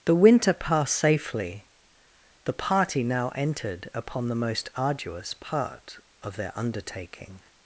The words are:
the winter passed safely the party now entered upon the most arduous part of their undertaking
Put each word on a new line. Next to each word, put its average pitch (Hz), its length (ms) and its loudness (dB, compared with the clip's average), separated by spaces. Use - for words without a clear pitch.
the 170 100 4
winter 208 380 8
passed 156 420 0
safely 107 720 0
the 135 80 -2
party 185 500 0
now 123 320 0
entered 131 580 -4
upon 120 340 -6
the 120 80 -2
most 113 400 -4
arduous 131 600 -6
part - 640 -8
of 101 120 -10
their 98 200 -6
undertaking 98 880 -8